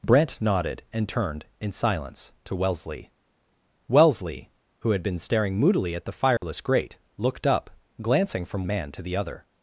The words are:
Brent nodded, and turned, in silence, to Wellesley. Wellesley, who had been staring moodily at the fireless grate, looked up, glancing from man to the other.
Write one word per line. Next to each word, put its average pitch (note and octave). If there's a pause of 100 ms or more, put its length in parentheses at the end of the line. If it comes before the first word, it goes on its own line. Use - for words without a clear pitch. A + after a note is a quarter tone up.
Brent C#3+
nodded, F2+ (100)
and A2
turned, D#2+ (140)
in G#2
silence, D#2+ (140)
to -
Wellesley. E2+ (760)
Wellesley, A#2 (300)
who A2+
had F#2+
been F2+
staring G2+
moodily A#2+
at E2+
the -
fireless A#2
grate, - (180)
looked B2+
up, B2+ (320)
glancing A2+
from F#2
man F2+
to E2+
the F2+
other. E2 (160)